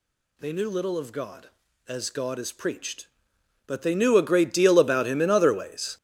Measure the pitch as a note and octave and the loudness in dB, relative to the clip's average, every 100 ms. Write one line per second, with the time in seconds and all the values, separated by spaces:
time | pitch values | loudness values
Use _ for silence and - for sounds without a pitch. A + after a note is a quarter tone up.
0 | _ _ _ _ D3 E3 G#3+ F#3 F#3+ F3 | _ _ _ _ -10 -6 -6 -4 -4 -6
1 | B2+ B2+ A2+ - - _ _ _ - B2+ | -8 -10 -12 -14 -20 _ _ _ -12 -10
2 | - - B2+ B2+ A2+ - F3+ - - - | -8 -8 -8 -8 -10 -6 -8 -6 -12 -14
3 | - _ _ _ _ _ _ C3+ E3+ F3 | -18 _ _ _ _ _ _ -6 -4 0
4 | B3 G#3+ D3+ F3 E3 F3 F#3 F3 C#3 C3 | 4 4 4 2 2 4 6 6 6 0
5 | A#2+ C3+ E3+ G#3 E3 G2 F#2 - - - | -2 -2 0 4 4 2 -8 -12 -12 -12